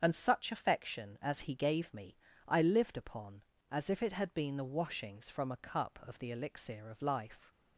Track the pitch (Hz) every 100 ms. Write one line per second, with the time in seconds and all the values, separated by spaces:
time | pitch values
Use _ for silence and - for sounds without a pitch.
0 | 170 - - - - 226 - 156 - -
1 | 101 101 139 143 - 131 143 160 170 107
2 | 98 _ - - - 165 165 214 233 -
3 | - 113 101 101 _ _ _ 143 - 196
4 | 226 185 190 - 143 139 131 147 165 -
5 | 107 101 - - 131 127 - 165 127 -
6 | - - 120 120 147 - - 107 107 110
7 | 143 135 110 - - _ _